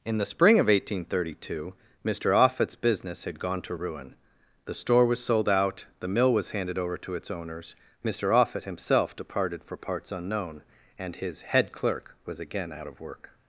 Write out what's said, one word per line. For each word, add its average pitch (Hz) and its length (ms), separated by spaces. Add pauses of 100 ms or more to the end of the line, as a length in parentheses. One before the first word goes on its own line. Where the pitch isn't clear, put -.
IN 113 140
the 107 80
spring 208 320
of 135 100
eighteen 101 380
thirty 87 420
two, 85 280 (300)
Mister 104 280
Offutt's 117 440
business 95 480
had 82 160
gone 92 220
to 90 120
ruin: 80 420 (520)
the - 80
store 123 320
was 117 180
sold 110 240
out, 98 380 (140)
the 90 80
mill 120 260
was 101 160
handed 90 260
over 87 220
to 92 160
its 85 160
owners, 82 440 (280)
Mister 101 300
Offutt 117 320
himself 98 500
departed 90 480
for 85 140
parts - 340
unknown, 90 520 (360)
and 92 160
his 87 280
"head - 280
clerk" - 540
was 82 160
again 85 320
out 76 160
of 65 100
work. - 400 (100)